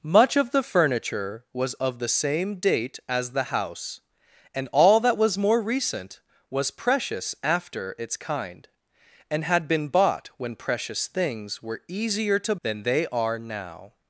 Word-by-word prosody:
Much 210 - +7
of 280 -4 +3
the 275 +1 +2
furniture 120 - 0
was 130 0 -2
of 130 -2 -3
the 120 - -3
same 155 - +1
date 180 - 0
as 125 0 -1
the 135 0 0
house, - - -4 0.5
and 135 0 -3
all 185 +10 +8
that 245 +1 +3
was 220 -3 +2
more 215 +4 +3
recent 225 - -3 0.3
was 135 +1 -1
precious 250 - -1
after 165 - -1
its 115 - -4
kind, - - -6 0.6
and 150 +1 -1
had 175 -1 +2
been 155 -1 +1
bought 190 +6 +2
when 120 -3 -6
precious - - -2
things 115 - -4
were 115 0 -8
easier 205 +1 0
to 210 +1 -1
than 105 -2 -4
they 140 +7 +2
are 115 -1 -1
now. 105 -7 -10
150 Hz, 160 wpm, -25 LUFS, 120-200 Hz, 0.6 s, all